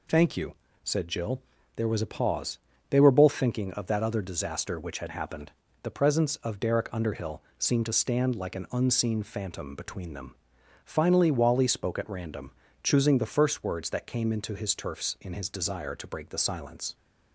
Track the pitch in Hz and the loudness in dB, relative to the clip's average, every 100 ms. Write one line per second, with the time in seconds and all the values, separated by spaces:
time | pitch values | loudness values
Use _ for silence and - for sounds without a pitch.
0 | - 160 170 - 76 - _ _ - 101 | 4 4 4 2 -6 -10 _ _ -4 -4
1 | 82 95 87 127 _ _ _ - 113 110 | -2 -4 -2 -4 _ _ _ -4 0 0
2 | 107 - 117 76 - - _ _ _ 135 | -2 0 0 0 -4 -12 _ _ _ 8
3 | 143 131 151 - 123 113 98 104 92 104 | 8 10 6 6 0 0 -4 -6 -2 0
4 | 110 110 95 85 95 90 - 85 82 - | 2 -2 -2 -4 -2 -4 -4 -6 -6 -8
5 | 85 - 78 76 - _ _ _ 110 - | -8 -6 -6 -8 -12 _ _ _ -10 2
6 | 143 147 151 - 117 101 113 117 - 113 | 2 4 0 0 -6 -2 2 2 0 -2
7 | 110 - 82 76 _ _ - 120 113 - | -2 -2 -6 -8 _ _ 0 0 2 0
8 | - 120 127 113 90 101 90 123 127 - | 0 2 0 0 -4 -6 -4 0 2 2
9 | 117 110 104 110 95 85 71 67 - 95 | 2 0 -2 -6 -6 -6 -10 -10 -10 -8
10 | 87 69 65 _ _ _ _ _ - - | -8 -10 -12 _ _ _ _ _ -4 2
11 | 170 180 165 127 120 123 131 - 92 87 | 4 4 4 4 4 4 2 0 -2 -4
12 | 101 95 85 71 67 _ _ _ - 139 | -6 -8 -8 -10 -12 _ _ _ 2 2
13 | 139 135 113 - 151 - 104 85 - 101 | 4 2 2 2 2 0 -4 -4 -4 -6
14 | - 120 113 110 - 101 107 - 92 - | -6 -4 -2 -2 -4 -6 -4 -4 -4 -6
15 | - - 95 95 92 98 82 92 71 71 | -8 -8 -8 -8 -6 -6 -4 -4 -6 -8
16 | - 80 78 - - 87 69 67 - - | -8 -10 -8 -4 -4 -4 -8 -10 -12 -12
17 | _ _ _ | _ _ _